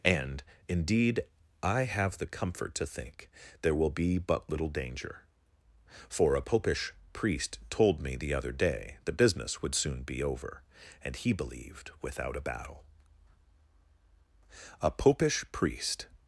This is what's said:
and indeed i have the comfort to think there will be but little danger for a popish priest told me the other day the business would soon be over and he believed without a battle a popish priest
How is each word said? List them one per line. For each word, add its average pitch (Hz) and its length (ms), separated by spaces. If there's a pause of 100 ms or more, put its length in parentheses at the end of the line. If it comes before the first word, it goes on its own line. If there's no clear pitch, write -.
and 67 400 (240)
indeed 110 560 (380)
i 107 220
have 101 340
the - 80
comfort - 500
to - 100
think - 440 (320)
there 78 140
will 78 140
be 85 280
but 90 320
little 78 200
danger 65 560 (840)
for 76 240
a 69 80
popish - 540 (180)
priest - 480 (100)
told 101 300
me 64 160
the 73 180
other 64 200
day 67 500
the - 80
business 98 500
would 69 140
soon 65 280
be 64 200
over - 400 (400)
and 67 140
he 120 160
believed 65 580 (100)
without 64 360
a 69 100
battle - 380 (2000)
a 82 80
popish - 600
priest - 560 (200)